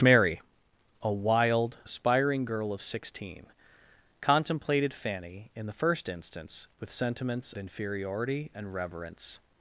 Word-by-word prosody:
Mary, 125 -1 +9 0.6
a 110 - +1
wild, 115 +3 +4
aspiring 135 +2 +3
girl 110 -3 -2
of 100 - -6
sixteen, - - -3 0.7
contemplated 145 -1 +3
Fanny, 95 -2 -7
in 110 -1 -8
the 105 - -6
first 165 +9 +1
instance, 85 -3 -6
with - - -10
sentiments 125 +1 -1
inferiority 100 +8 -4
and 100 -2 -9
reverence. 85 -2 -4
115 Hz, 110 wpm, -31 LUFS, 100-130 Hz, 0.7 s, Mary